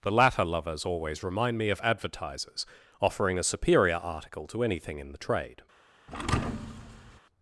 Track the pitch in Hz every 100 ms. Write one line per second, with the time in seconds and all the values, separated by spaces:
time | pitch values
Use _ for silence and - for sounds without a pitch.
0 | 101 110 127 - 87 85 82 78 92 87
1 | 78 78 92 95 120 113 107 95 117 110
2 | 98 - 78 69 - - - - - _
3 | 98 - 98 92 85 - - 165 92 85
4 | 85 80 - - 76 110 120 92 - 73
5 | 69 71 - 107 67 - - - _ _
6 | - - - - - - - - - -
7 | - - _ _